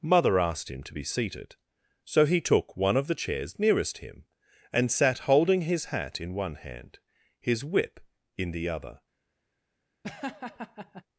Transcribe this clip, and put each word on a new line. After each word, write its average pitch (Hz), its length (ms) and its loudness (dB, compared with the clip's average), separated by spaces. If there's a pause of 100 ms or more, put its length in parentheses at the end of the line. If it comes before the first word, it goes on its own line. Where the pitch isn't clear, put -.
Mother 147 380 6
asked 85 320 0
him 67 120 -10
to - 120 -16
be 73 100 -6
seated, - 540 -6 (480)
so 151 200 4
he 165 160 2
took - 360 2
one 95 180 4
of 139 140 0
the 170 100 -2
chairs 71 400 -6
nearest 196 380 0
him, 57 280 -16 (460)
and 123 200 0
sat - 360 2
holding 165 360 4
his 165 240 -2
hat 76 340 -6
in 90 140 -6
one 92 200 -4
hand, 62 440 -14 (420)
his 120 240 -2
whip 170 340 -4 (380)
in 87 160 -4
the 85 160 -4
other. 65 320 -8 (2250)